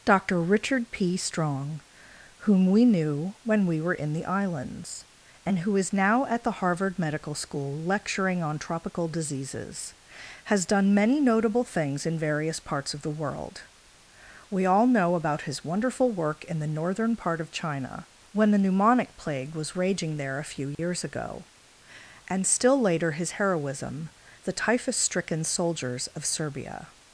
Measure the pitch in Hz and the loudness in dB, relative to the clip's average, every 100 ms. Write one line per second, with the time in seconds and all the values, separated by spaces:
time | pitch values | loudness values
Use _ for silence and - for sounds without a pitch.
0 | - 196 - 185 170 208 - 262 233 - | 6 4 4 0 4 2 2 -2 -2 -2
1 | 180 185 - - 156 135 143 151 - - | 0 0 -4 -2 -2 -2 -4 -8 -12 -20
2 | - - - - - 190 185 202 247 190 | -20 -20 -20 -4 4 6 6 6 6 6
3 | 151 143 175 - 226 214 185 160 165 180 | 2 0 -4 -6 0 2 2 2 0 -2
4 | 151 156 - 190 196 160 127 - 175 - | -2 -2 -2 -2 -2 -4 -8 -10 -12 -14
5 | - - - - - 190 185 196 185 196 | -16 -20 -20 -10 -2 0 2 0 2 2
6 | 190 240 - 233 233 190 180 175 190 180 | 4 2 2 -2 -2 0 0 0 -2 -2
7 | 160 147 - 151 - 147 139 147 165 202 | -2 -4 -6 -8 -6 -6 -4 -4 -2 -2
8 | - - 190 180 160 151 - 165 196 180 | -2 -2 0 0 -2 -4 -4 -6 -4 -4
9 | 170 160 147 135 131 113 - - - - | -4 -4 -4 -6 -6 -8 -10 -12 -14 -16
10 | - - - - - 208 175 202 196 202 | -20 -20 -18 -16 0 0 2 2 4 4
11 | 214 294 262 226 226 233 247 180 147 143 | 4 4 4 4 2 0 -2 -2 -2 -2
12 | 160 160 156 151 156 160 - 147 - 147 | -4 -2 -2 0 -2 -6 -6 -6 -4 -8
13 | 156 151 147 143 69 - - - - - | -8 -4 -6 -6 -10 -12 -20 -20 -20 -20
14 | - - - - - 190 185 190 254 233 | -20 -20 -20 -20 -6 0 4 6 6 6
15 | 175 175 156 151 - 143 143 190 247 - | 4 2 0 -2 -4 -6 -4 -2 -2 2
16 | 254 190 151 151 - 160 151 156 170 196 | 2 2 -2 -2 -6 -4 -2 -2 -2 0
17 | 226 233 175 165 160 - 165 139 127 - | 0 0 -2 -2 -4 -6 -4 -4 -6 -10
18 | - - - 202 214 208 190 190 208 247 | -14 -20 -6 2 4 6 4 4 6 4
19 | - - - 139 135 160 151 180 185 190 | 2 -6 -6 -4 -6 -6 -6 -2 0 0
20 | 165 151 139 135 147 - 139 147 170 175 | -2 -4 -4 -6 -6 -6 -6 -4 -4 -4
21 | 147 120 113 - - - - - - - | -6 -6 -8 -10 -16 -20 -20 -20 -20 -20
22 | - - - 190 190 - 247 277 208 165 | -20 -20 -4 -2 0 4 4 6 4 2
23 | 165 151 170 - 202 170 143 139 127 131 | 0 -2 -6 0 0 0 -2 -6 -8 -8
24 | 160 - - - - 180 - 240 - - | -12 -16 -20 -10 -8 -2 0 0 0 -2
25 | - 180 - 160 165 - 170 160 127 123 | -2 -2 -4 -4 -2 -2 -2 -2 -4 -6
26 | - - - - 156 139 117 - - - | -8 -6 -6 -4 -4 -6 -10 -12 -14 -20
27 | - | -20